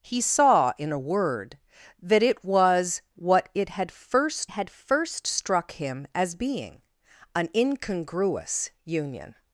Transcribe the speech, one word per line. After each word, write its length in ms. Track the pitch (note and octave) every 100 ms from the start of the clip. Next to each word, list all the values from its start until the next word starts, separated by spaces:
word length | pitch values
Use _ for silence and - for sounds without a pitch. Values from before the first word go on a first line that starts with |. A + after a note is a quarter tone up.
He 200 | - B3
saw, 520 | - - C#4+ G3 B2+ -
in 140 | D3+
a 80 | C#3+
word, 580 | C3 G3 F3 A#2 G2+ - _ _ - _
that 220 | F3 G#3+
it 200 | A#3+ -
was 580 | F#3 F#3+ F#3 F3+ F3+ - _
what 340 | - E3+ F#3 -
it 160 | G3 G3
had 220 | - F3+
first 600 | - _ B3+ D4+ - -
had 200 | - F#3
first 560 | - - C#4 E4 -
struck 480 | - - - F3+ -
him 340 | - C#3 C3 C#3
as 220 | - F3+
being 460 | E3+ B3+ A#3+ G#2+ - _ _ _ _ -
an 140 | F3 E3+
incongruous 1160 | A3 C4 C#4 - F#3 D#3 E3+ G3 C3 - - - _
union. 520 | - D#3+ C#3+ A#2 - - _